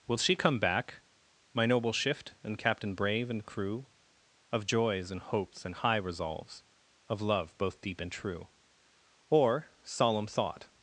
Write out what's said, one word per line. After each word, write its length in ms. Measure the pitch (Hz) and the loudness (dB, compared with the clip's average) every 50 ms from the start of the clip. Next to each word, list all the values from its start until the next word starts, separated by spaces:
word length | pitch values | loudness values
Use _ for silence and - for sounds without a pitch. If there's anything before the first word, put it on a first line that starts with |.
| _ | _
Will 100 | - 120 | -2 0
she 180 | 113 - - 185 | 2 4 2 2
come 240 | - - 170 139 110 | 4 4 4 4 4
back, 420 | 104 90 90 110 - - - - _ _ _ _ _ _ _ _ _ _ _ | 2 4 2 2 0 -2 -14 -18 _ _ _ _ _ _ _ _ _ _ _
my 120 | 117 113 | 2 4
noble 280 | 117 123 123 117 117 110 | 6 4 4 4 2 0
shift, 400 | - - 139 143 - - - - _ - | 2 0 0 0 -2 -6 -18 -20 _ -8
and 140 | 110 107 | -8 -8
captain 380 | - - 117 110 - - 104 95 | 0 2 0 2 2 -2 -6 -2
brave 340 | - 101 101 104 113 120 120 | 0 0 0 0 0 -2 -4
and 160 | 117 107 101 | -6 -6 -8
crew 400 | - - 110 98 98 107 123 135 _ _ _ _ _ _ _ _ _ _ _ _ _ | -8 -6 -6 -4 -4 -4 -6 -10 _ _ _ _ _ _ _ _ _ _ _ _ _
Of 160 | - 110 104 | -4 -4 -2
joys 460 | 95 120 113 113 113 101 95 90 90 | 0 0 2 2 2 0 -2 -4 -6
and 100 | 95 90 | -8 -10
hopes 440 | - - - 104 95 - - - - | -6 -2 -2 -2 -2 -4 -10 -12 -10
and 100 | 90 87 | -10 -8
high 220 | - - 117 113 | -2 0 2 2
resolves, 680 | 107 92 92 85 85 87 80 78 - - - - - _ _ _ _ _ _ _ _ _ | 2 0 -4 -4 -4 -6 -6 -6 -8 -10 -14 -18 -20 _ _ _ _ _ _ _ _ _
of 140 | _ 113 101 | _ -6 -2
love 340 | 107 104 107 95 85 80 - | 0 0 0 0 0 -6 -4
both 240 | - 101 92 - - | -2 -2 -2 -2 -6
deep 200 | - 101 90 - | -8 -8 -6 -6
and 100 | 87 90 | -8 -8
true? 360 | - - - 101 87 82 82 - _ _ _ _ _ _ _ _ _ _ _ _ _ _ _ _ | -8 -6 -6 -6 -6 -6 -12 -16 _ _ _ _ _ _ _ _ _ _ _ _ _ _ _ _
Or, 400 | 156 156 135 117 120 151 - - _ _ _ | 4 6 6 4 2 0 -4 -10 _ _ _
solemn 420 | - - - 131 117 110 107 107 | -12 0 2 4 4 4 2 -2
thought! 440 | 107 - - 107 85 - - - - _ _ | -2 -2 -2 -2 -2 -4 -10 -16 -20 _ _